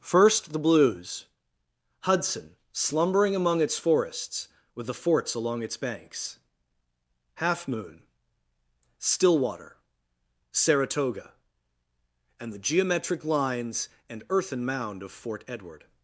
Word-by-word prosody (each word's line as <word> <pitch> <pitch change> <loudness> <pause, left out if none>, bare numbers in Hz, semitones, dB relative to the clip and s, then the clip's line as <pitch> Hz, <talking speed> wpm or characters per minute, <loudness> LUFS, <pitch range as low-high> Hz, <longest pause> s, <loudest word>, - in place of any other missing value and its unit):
First 210 0 +6
the 155 - -3
blues 145 - +3 0.7
Hudson, - - 0 0.2
slumbering 190 +7 +2
among 170 -3 +2
its 150 - +2
forests, 485 - 0 0.3
with 120 -1 -9
the 125 - -4
forts 170 +3 +1
along 120 0 -3
its 110 - -5
banks, - - -7 1.0
Half 175 -1 -1
Moon, 115 -5 -7 0.9
Stillwater, 160 -9 +2 0.8
Saratoga, 140 -4 +1 1.1
and 115 -2 -9
the - - -12
geometric 175 - 0
lines 130 -7 -1 0.2
and 110 -2 -12
earthen 190 -10 -1
mound 120 -7 -4
of 95 - -12
Fort 110 -3 -9
Edward. 115 -8 -12
145 Hz, 105 wpm, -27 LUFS, 120-175 Hz, 1.1 s, First